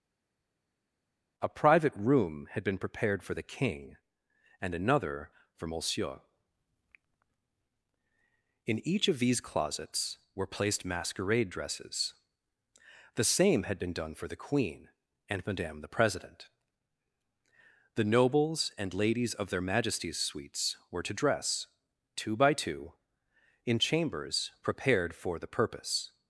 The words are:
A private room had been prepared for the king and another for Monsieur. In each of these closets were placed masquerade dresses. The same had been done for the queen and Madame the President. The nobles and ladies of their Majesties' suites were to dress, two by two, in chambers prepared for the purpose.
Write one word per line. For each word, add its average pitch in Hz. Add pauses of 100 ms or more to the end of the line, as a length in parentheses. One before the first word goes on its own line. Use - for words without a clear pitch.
(1400)
A 107
private 156
room 98
had 98
been 98
prepared 101
for 85
the -
king 71 (640)
and 92
another 85 (240)
for 85
Monsieur. 82 (2500)
In 110
each 185
of 151
these 123
closets - (160)
were 95
placed -
masquerade 92
dresses. - (1000)
The 120
same 175
had 98
been 90
done 78
for 82
the -
queen - (380)
and 95
Madame 82
the 76
President. - (1500)
The 110
nobles 135
and 95
ladies 113
of 101
their 90
Majesties' 95
suites - (120)
were 87
to -
dress, - (480)
two 107
by 139
two, 73 (720)
in 117
chambers 113 (100)
prepared 95
for 85
the 82
purpose. - (180)